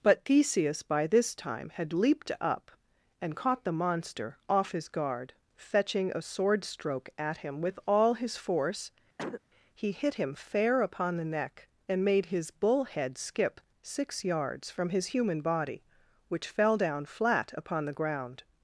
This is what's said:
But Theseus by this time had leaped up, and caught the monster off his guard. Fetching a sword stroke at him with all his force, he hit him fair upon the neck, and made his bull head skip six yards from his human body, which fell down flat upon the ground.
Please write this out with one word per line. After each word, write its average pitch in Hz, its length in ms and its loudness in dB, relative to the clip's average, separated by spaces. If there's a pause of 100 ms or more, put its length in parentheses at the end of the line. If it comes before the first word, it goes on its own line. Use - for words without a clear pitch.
But - 220 6
Theseus 202 560 4
by 151 240 2
this 220 300 4
time 127 340 -6
had 160 240 -6
leaped 247 380 2 (100)
up, - 300 -2 (500)
and 160 140 -4
caught 254 300 -2
the 180 60 0
monster 165 680 -2 (100)
off 196 220 2
his - 180 -6
guard. 127 460 -4 (200)
Fetching 202 560 0
a 165 120 -4
sword 196 420 0
stroke - 540 -6
at 151 180 -4
him 143 240 -6
with 190 160 -2 (100)
all 214 280 6
his 233 200 -6
force, 170 560 -2 (800)
he 208 200 -4
hit 285 240 -2
him 143 180 -2
fair 226 480 0
upon 175 360 -2
the 165 80 -4
neck, 151 420 -6 (200)
and 185 160 0
made 196 220 4
his 170 240 -4
bull 247 360 2
head 131 320 -6
skip - 420 -4 (240)
six - 400 -6
yards 147 480 -2
from 175 180 -2
his 185 240 -2
human 202 300 0
body, 156 420 -2 (440)
which 170 200 -6
fell 214 300 2
down 147 260 0
flat 214 500 0
upon 156 300 -4
the 147 80 -4
ground. 139 520 -6 (200)